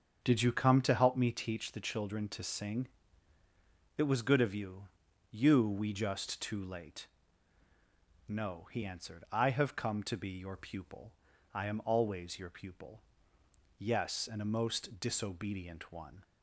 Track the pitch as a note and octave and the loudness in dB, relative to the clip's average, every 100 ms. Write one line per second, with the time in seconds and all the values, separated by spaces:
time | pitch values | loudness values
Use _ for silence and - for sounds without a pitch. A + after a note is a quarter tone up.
0 | _ _ - A#2 A#2+ - C3 C3 C3 B2 | _ _ 2 4 4 4 6 6 6 6
1 | B2+ C3 B2 - - A2+ - A2 - A2+ | 4 4 0 0 -6 -4 -6 -8 -6 -4
2 | G#2 G#2+ G#2+ - - - G#2 A2+ B2+ _ | -4 -4 -6 -6 -8 -6 -4 -4 -4 _
3 | _ _ _ _ _ _ _ _ _ - | _ _ _ _ _ _ _ _ _ 0
4 | D3+ C3 A2 C#3 A2+ G#2 G2 F#2+ G2 _ | 2 2 6 6 6 2 -6 -10 -18 _
5 | _ _ _ G#2+ C#3 C#3+ G#2+ G2+ G#2 G2+ | _ _ _ 4 6 8 6 2 -2 0
6 | G#2+ G2 - - - G#2 F#2 F2+ D#2 - | -2 -2 -6 -8 -6 -6 -6 -10 -12 -18
7 | - _ _ _ _ _ _ _ _ _ | -18 _ _ _ _ _ _ _ _ _
8 | _ _ - G#2+ G#2+ E2+ - A#2+ G2+ F2+ | _ _ -6 -4 -2 -6 -8 -8 -6 -10
9 | - F#2+ - G#2+ C3 C3 C#3+ - A#2 G#2 | -12 -16 -4 2 4 4 0 0 -2 -2
10 | G2+ G2+ G2 F#2 F#2+ F#2 - G2 F2+ - | -2 -4 -4 -6 -10 -10 -8 -8 -8 -16
11 | A#2 _ _ _ _ G2+ G#2 G#2+ A2+ A2+ | -16 _ _ _ _ -2 -2 -2 2 2
12 | A2 F#2 F2 - F2 - F#2+ F2 - G#2+ | 2 -2 -8 -10 -12 -12 -14 -12 -16 -16
13 | _ _ _ _ _ _ _ _ G2+ A2 | _ _ _ _ _ _ _ _ 2 2
14 | F2 - - A2 G#2 A2 A#2 - - F2 | 2 -4 -6 -4 0 0 0 -2 -8 -6
15 | A#2 - G#2 F2 G#2 G2 F2 D#2+ - E2+ | -4 -2 -4 -4 -6 -6 -8 -12 -12 -12
16 | D2+ F2+ - _ | -12 -16 -20 _